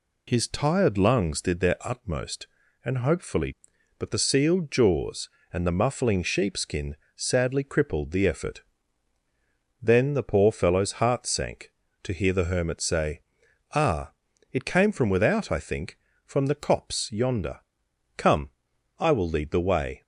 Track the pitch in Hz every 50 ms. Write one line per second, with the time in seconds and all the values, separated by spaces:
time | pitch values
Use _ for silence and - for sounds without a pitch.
0 | _ _ _ _ _ - 123 117 - - - - - 147 165 196 196 143 98 101
1 | 92 107 131 120 90 80 71 - - 92 87 87 95 87 - - - - 127 -
2 | _ 98 78 65 55 - - - - _ _ _ _ _ _ _ _ 123 135 127
3 | 120 139 170 175 - - - 85 71 67 67 _ - _ _ _ _ _ _ _
4 | - - - 107 - - - 135 139 160 180 190 165 139 - 127 117 101 85 71
5 | 58 50 - - - - _ _ _ _ - 90 87 90 87 90 110 135 - -
6 | 131 117 101 90 87 - - - 98 202 - - - - - 76 73 73 67 _
7 | _ _ _ - - - - 127 127 127 131 139 139 _ - 165 143 - - 76
8 | 73 69 78 95 98 87 73 - - 50 - - _ _ _ _ _ _ _ _
9 | _ _ _ _ _ _ _ _ _ _ _ _ _ _ _ _ - 107 117 120
10 | 131 143 147 135 107 - - 101 98 110 - - - 87 90 95 98 - - -
11 | 113 120 123 - - - - - 67 60 58 _ - _ _ _ _ _ _ _
12 | - - 95 - 101 92 92 95 87 85 92 90 85 82 76 - - - 90 82
13 | 78 76 73 - _ _ _ _ _ _ _ _ _ _ - 151 151 123 82 73
14 | 69 - _ _ _ _ _ _ _ _ - 131 - - - 180 196 214 202 -
15 | 127 101 95 90 101 135 196 226 - - 80 73 - - 73 69 80 - - _
16 | _ _ _ _ _ _ - 143 139 135 147 _ - - 160 - _ _ - -
17 | - - 110 104 123 131 127 107 80 67 65 - _ _ _ _ _ _ _ _
18 | _ _ _ - - 190 127 78 69 - _ _ _ _ _ _ _ _ _ _
19 | 170 165 151 113 90 82 80 78 76 76 - 90 85 95 92 80 69 65 65 -
20 | _